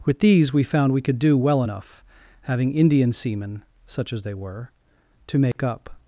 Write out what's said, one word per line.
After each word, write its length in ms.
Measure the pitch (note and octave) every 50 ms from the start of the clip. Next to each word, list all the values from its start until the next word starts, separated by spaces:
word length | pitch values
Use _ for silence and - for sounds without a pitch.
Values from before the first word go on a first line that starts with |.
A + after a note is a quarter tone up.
| -
With 140 | D3+ C#3 _
these 320 | G#3+ G#3+ G3+ F3 D3+ C3+
we 120 | C3+ D3 C3
found 300 | - - D3+ C#3 C3+ C3
we 80 | C3+
could 180 | C3 - C3 A#2
do 180 | D3 D#3 D3
well 260 | C3 B2+ C#3+ D3 C3+
enough, 420 | B2 G#2 G2+ F#2+ - - - - _ _ _ - _ _ _ _ _
having 280 | - B2+ A#2+ B2+ C3
Indian 400 | C#3+ D#3 D#3+ D#3+ D3 C#3 B2+ A#2+
seamen, 520 | A#2 - - B2 G#2+ G#2 G2+ G2+ G#2 G#2+ - _ _ _ _
such 280 | - - - A#2+ - B2
as 100 | A2 G2
they 120 | G#2+ G2+
were, 360 | F#2+ G2 F#2+ F#2 A2 A#2+ - _ _ _ _ _ _ _ _ _ _ _
to 120 | - - C#3+
make 240 | C3+ B2 A#2 - C#3
up. 260 | B2 A2+ - _ - - - _